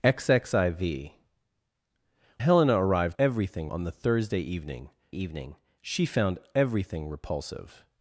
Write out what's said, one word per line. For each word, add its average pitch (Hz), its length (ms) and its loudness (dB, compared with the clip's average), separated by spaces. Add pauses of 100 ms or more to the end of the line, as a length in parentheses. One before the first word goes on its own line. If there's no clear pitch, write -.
XXIV 90 1080 0 (1200)
Helena 143 400 6
arrived 90 420 2
everything 107 540 0
on 87 140 -4
the 85 60 -4
Thursday 110 500 0
evening 71 500 -8 (180)
evening 80 460 -8 (240)
she - 240 -2
found 101 360 0 (140)
everything 107 540 -2
repulsive. - 800 -10 (140)